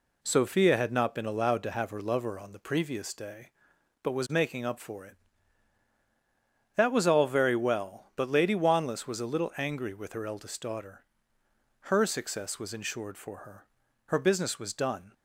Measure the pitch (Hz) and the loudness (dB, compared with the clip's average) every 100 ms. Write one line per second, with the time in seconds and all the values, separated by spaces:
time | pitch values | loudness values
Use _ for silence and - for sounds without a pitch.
0 | _ _ - 143 120 190 190 120 117 123 | _ _ 2 2 4 4 6 4 2 2
1 | 117 120 110 107 117 113 104 113 110 104 | 0 -2 -4 0 2 2 -2 -4 -4 -4
2 | 101 123 120 95 101 101 - 147 151 113 | -2 -2 -2 -8 -12 -16 -2 -2 -2 -6
3 | 98 - 104 107 123 _ _ _ _ _ | -8 -10 -12 -12 -20 _ _ _ _ _
4 | 143 131 127 160 156 127 120 120 - 101 | -4 -2 0 0 0 -2 -4 -6 -10 -12
5 | 95 _ _ _ _ _ _ _ _ _ | -12 _ _ _ _ _ _ _ _ _
6 | _ _ _ _ _ _ _ - 240 247 | _ _ _ _ _ _ _ 2 4 4
7 | 175 151 139 135 131 120 120 110 95 104 | 6 6 6 4 4 4 2 0 -2 -12
8 | - - 127 143 180 208 165 165 147 110 | -12 -4 2 4 4 4 4 4 2 -6
9 | - 113 117 156 170 - 143 143 117 98 | -6 -6 -4 -2 -2 -4 -4 -4 -6 -8
10 | 101 113 107 104 107 - 120 110 98 95 | -10 -8 -6 -8 -10 -10 -6 -8 -10 -20
11 | _ _ _ _ _ _ _ _ - 196 | _ _ _ _ _ _ _ _ 0 2
12 | - - - 110 98 - 104 110 104 120 | 2 -2 -4 -6 -6 -8 -6 -6 -6 -6
13 | 104 98 - 98 - 101 _ _ _ _ | -8 -10 -12 -12 -14 -18 _ _ _ _
14 | _ 156 156 190 156 - 107 - 135 98 | _ 2 4 2 -2 -4 -8 -2 -2 -2
15 | 95 _ | -8 _